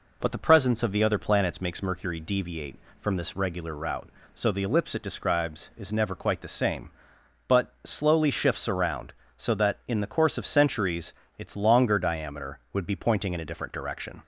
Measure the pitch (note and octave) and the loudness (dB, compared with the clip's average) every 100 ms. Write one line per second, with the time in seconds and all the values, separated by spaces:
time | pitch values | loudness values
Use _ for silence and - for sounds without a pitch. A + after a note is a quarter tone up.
0 | _ _ - A2 - D#3+ B2+ A#2 A2 G2+ | _ _ -4 -2 6 6 6 2 0 2
1 | G#2+ G#2 - G#2 F#2 - F#2 - F#2+ F2+ | 2 2 2 2 2 -2 -6 -2 -4 -2
2 | F#2 E2 D#2+ G2 F2 D#2+ C#2+ - - - | -4 -6 -2 -2 -2 -6 -8 -12 -20 -6
3 | G#2 F#2+ E2+ F#2+ F#2+ F2 D#2+ D2+ D#2+ C2+ | -2 -2 -2 -2 -2 -2 -6 -4 -4 -4
4 | - - - - A#2 F#2+ G2 D3 - A2 | -8 -20 -18 -2 -2 0 0 0 0 -6
5 | G2 - F#2+ E2+ E2 D#2 - - F2+ G#2+ | -6 -4 0 0 0 -6 -14 -12 -4 0
6 | G#2 F#2+ G#2+ F#2 - - - D2+ - - | 0 0 -2 -2 -4 0 0 -2 -10 -20
7 | - _ _ _ - B2+ - _ - - | -20 _ _ _ 2 2 2 _ -4 0
8 | D3+ D#3+ D#3 - C#3 - - F#2 F2 C#2 | 2 4 2 2 0 0 -2 0 0 -2
9 | A1+ - _ - - G2+ G#2 - - A2+ | -8 -18 _ -8 -2 2 2 0 -4 -2
10 | G2+ - D#3+ - - D3 D3 - F#2+ E2+ | -2 2 0 0 2 4 4 2 -2 -2
11 | - _ _ - G2+ G2+ G#2+ A#2+ A#2+ G#2 | -6 _ _ -12 -10 0 4 6 6 2
12 | E2+ E2 D2+ D2 C#2 C#2 _ G2 F2+ G2 | 0 -2 -6 -8 -10 -12 _ -4 -2 -2
13 | - G#2+ G2 F2 D#2 E2 D2 E2 C#2+ D2 | 0 0 0 -4 -6 -8 -8 -6 -6 -8
14 | - - | -10 -12